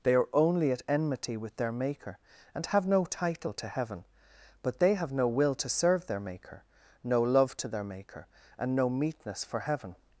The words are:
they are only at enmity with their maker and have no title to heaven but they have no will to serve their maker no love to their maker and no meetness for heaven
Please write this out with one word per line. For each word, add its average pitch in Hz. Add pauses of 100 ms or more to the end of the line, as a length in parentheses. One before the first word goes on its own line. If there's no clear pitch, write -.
they 127
are 127
only 160
at 123
enmity 143
with 110
their 117
maker 123 (380)
and 170
have 196
no 190
title 165
to -
heaven 113 (580)
but 127
they 196
have 170
no 131
will 135
to -
serve 175
their 101
maker 92 (400)
no 120
love 131
to -
their 107
maker 95 (300)
and 127
no 131
meetness 131
for -
heaven 135 (240)